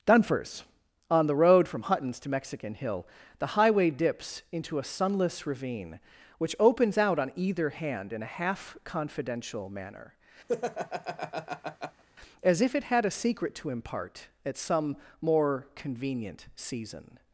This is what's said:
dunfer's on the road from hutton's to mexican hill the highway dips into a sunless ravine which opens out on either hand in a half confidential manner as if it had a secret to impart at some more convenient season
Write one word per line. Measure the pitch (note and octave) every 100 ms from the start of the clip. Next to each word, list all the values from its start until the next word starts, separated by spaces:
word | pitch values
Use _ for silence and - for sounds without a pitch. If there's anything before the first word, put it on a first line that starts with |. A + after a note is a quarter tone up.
| -
dunfer's | A#3 - C3 - - - _ _ _ _
on | E3 D3+
the |
road | C#3+ E3+ F#3 E3+
from | C3+
hutton's | - F#3+ C3 B2
to | C#3+
mexican | C3+ - C3 G#2+
hill | A2 B2+ F#2+ - - - -
the | C#3
highway | G#3 A3 G3+ F3
dips | C3 D#3+ B2 - - _
into | E3+ D#3 D3+
a |
sunless | C3 - F#3+ G3 F3+ -
ravine | - B2+ C3 A#2 E2+ D#2+ _ - - _
which | D#3+ -
opens | A3 A#3+ A3+ G#3+
out | G#3 D#3+
on | C3+
either | - F#3 F3 D3+
hand | - D#3 A2 G2
in | A2
a | A2
half | - F3 G3 - -
confidential | - E3+ D3+ - B2 A#2+ - A2+ G2
manner | G2 F#2+ G#2 A#2+ _ _ - - B3 A#3+ - F3+ E3+ - E3 D#3+ D#3 D#3+ - D3+ - D#3 _ _ - - -
as | F#3 E3+
if | B3
it | C#4+
had | - A#3+
a | G#3
secret | - A#3 A#3 E3+
to | - D#3
impart | A#2+ - G#2+ F2+ - - _
at | C#3+
some | - - E3 D3+ C#3 - _
more | D#3+ D#3+ D3 C3+ -
convenient | - C#3+ A#2 C3+ B2+ G#2 - -
season | - - A#2+ G#2+ D#2 - - _